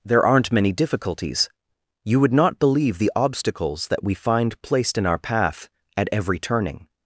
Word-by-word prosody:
There 120 -1 +4
aren't 130 -1 +4
many 100 -4 +3
difficulties. 90 - -1 0.5
You 120 +5 +2
would 140 -2 +4
not 150 +4 +4
believe 140 - +2
the 105 +1 +1
obstacles 125 - -2
that - - -3
we 100 0 -1
find 115 +2 -1
placed 130 -6 0
in 105 - 0
our 85 -1 +1
path 115 -3 -2 0.3
at - - -1
every 100 -4 -2
turning. 115 -5 -3
115 Hz, 170 wpm, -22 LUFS, 100-130 Hz, 0.5 s, There